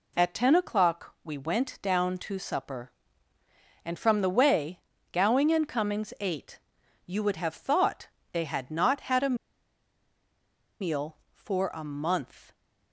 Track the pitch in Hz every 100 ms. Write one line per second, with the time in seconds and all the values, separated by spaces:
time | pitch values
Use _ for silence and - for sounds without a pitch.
0 | _ - 175 - 247 339 359 214 175 160
1 | - _ - 147 143 202 269 - 196 180
2 | 180 185 - 196 - 143 - 127 123 _
3 | _ _ _ _ _ _ _ _ 165 175
4 | 226 208 190 190 285 185 147 180 _ _
5 | _ 175 202 262 294 320 302 240 208 208
6 | 214 - 196 156 - - _ _ _ _
7 | - 190 202 170 175 - - 330 349 -
8 | - _ _ 170 151 147 131 156 190 285
9 | - 254 277 247 _ _ _ _ _ _
10 | _ _ _ _ _ _ _ _ 180 147
11 | 151 - _ _ - 185 190 160 151 143
12 | 156 180 - - - _ _ _ _